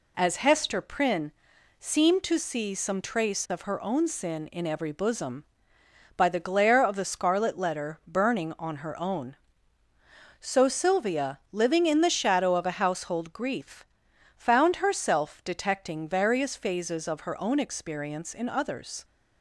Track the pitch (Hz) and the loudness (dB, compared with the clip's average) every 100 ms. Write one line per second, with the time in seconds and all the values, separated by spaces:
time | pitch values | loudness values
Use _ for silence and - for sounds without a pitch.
0 | _ - 180 - 262 302 - 202 - - | _ -2 0 2 2 2 2 -4 -6 -2
1 | 277 185 151 _ _ _ _ _ - 302 | 0 0 -4 _ _ _ _ _ -4 4
2 | 311 370 - 330 - 247 208 196 - 190 | 4 4 2 -2 -2 -4 -4 -4 -4 -4
3 | - 233 220 196 - 180 - 196 196 269 | -2 -2 -2 -2 -4 -6 -4 -6 -2 0
4 | 330 - 175 160 156 175 170 156 160 147 | 0 -2 -6 -6 -8 -6 -4 -4 -6 -2
5 | 202 226 143 127 - _ _ _ _ _ | -2 -2 -6 -8 -14 _ _ _ _ _
6 | _ - 175 175 175 196 208 254 220 196 | _ 0 2 2 -2 2 6 6 4 0
7 | 185 - 180 190 220 - 185 151 147 156 | -6 -2 0 2 0 -2 -4 -2 -6 -10
8 | - 175 214 226 160 - 160 147 160 - | -4 0 2 2 -4 -6 -8 -6 -8 -6
9 | 180 180 123 - _ _ _ _ _ _ | -4 -4 -6 -14 _ _ _ _ _ _
10 | _ - - _ - 262 262 - 349 381 | _ -20 -20 _ 0 4 4 4 2 2
11 | 208 156 139 139 _ 202 240 330 339 302 | 0 -2 -4 -6 _ 0 2 4 4 4
12 | 339 - 233 185 185 180 180 175 190 185 | 4 2 2 4 4 2 0 0 0 0
13 | - 170 165 - 254 214 - - - _ | -4 -4 -4 -6 -6 -6 -8 -20 -20 _
14 | _ _ _ _ - 240 330 349 392 381 | _ _ _ _ 4 6 6 4 0 0
15 | - 160 151 - - 175 208 196 - 156 | 2 2 0 -6 -8 -4 -2 -4 -4 -8
16 | 156 185 208 254 277 - 214 180 170 165 | -2 0 2 0 -2 -4 -4 -4 -4 -6
17 | 160 156 - - 196 285 247 - - 151 | -4 -6 -6 -6 -2 -2 -2 -8 -8 -6
18 | 147 151 170 - 240 247 294 131 - - | -6 -8 -10 -8 -4 -4 -4 -8 -10 -16
19 | - _ _ _ | -16 _ _ _